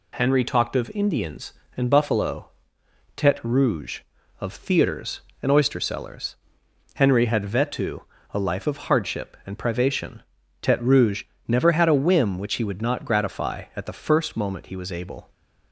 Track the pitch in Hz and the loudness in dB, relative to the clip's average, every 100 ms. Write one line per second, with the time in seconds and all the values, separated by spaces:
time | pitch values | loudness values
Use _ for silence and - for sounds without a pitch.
0 | _ - 127 131 120 123 120 127 120 208 | _ -2 2 2 2 0 2 -2 -2 -2
1 | 202 147 85 123 - - _ - 123 143 | 0 0 -4 -6 -14 -18 _ -4 2 2
2 | - 113 82 73 - _ _ _ _ _ | 2 0 0 -4 -12 _ _ _ _ _
3 | _ - 143 - 117 127 135 82 67 - | _ 2 2 2 0 2 2 0 -6 -14
4 | _ _ _ _ 95 - - 180 110 78 | _ _ _ _ -10 -10 0 2 2 0
5 | - - _ _ 135 147 139 - - 76 | -8 -12 _ _ 2 2 2 -4 -6 -6
6 | 55 - - - _ _ _ _ _ - | -8 -10 -12 -14 _ _ _ _ _ 2
7 | 139 127 113 110 101 120 151 - 90 67 | 4 6 4 2 0 0 -2 -2 -4 -6
8 | - _ _ 104 98 92 - 139 - 131 | -14 _ _ -4 -2 -2 -4 -6 0 0
9 | 98 - - - - 101 120 113 131 - | 0 -8 -10 -12 -12 -4 -2 0 0 -2
10 | - 110 _ _ _ _ - 123 120 135 | -8 -14 _ _ _ _ 0 2 6 6
11 | 113 98 - _ - 120 165 160 165 143 | 6 2 -10 _ 0 2 4 4 4 4
12 | 147 185 107 92 101 - 107 98 117 127 | 4 2 2 -2 -6 -4 -4 -2 -2 -4
13 | - 107 104 - 71 - - - - - | 0 0 0 -4 -4 -6 -10 -10 -10 -10
14 | - 156 - 113 101 92 - 92 92 87 | 0 0 2 -4 -4 -4 -8 -8 -6 -6
15 | 90 64 - _ _ _ _ | -8 -12 -14 _ _ _ _